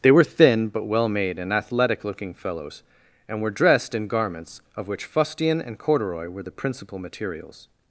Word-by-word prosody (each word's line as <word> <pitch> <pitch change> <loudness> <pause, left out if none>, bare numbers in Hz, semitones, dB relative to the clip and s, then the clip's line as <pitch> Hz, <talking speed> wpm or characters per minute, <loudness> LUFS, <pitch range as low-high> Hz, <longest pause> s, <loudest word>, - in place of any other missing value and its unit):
They 130 - +9
were 170 +5 +10
thin, 115 -9 +5
but 110 +1 -5
well 115 +2 +1
made 100 -3 -1
and 90 +3 -4
athletic 115 +2 +1
looking 100 -2 -7
fellows; - - -9 0.4
and 110 0 -6
were 110 0 -1
dressed 100 - +4
in 110 -2 -3
garments 100 -7 -4
of - - -8
which 100 -2 -6
fustian 155 +1 0
and 115 -3 -10
corduroy 95 - -1
were 95 +3 -10
the 95 - -11
principal 100 -7 -7
materials. 90 -1 -10
110 Hz, 180 wpm, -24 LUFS, 100-125 Hz, 0.4 s, were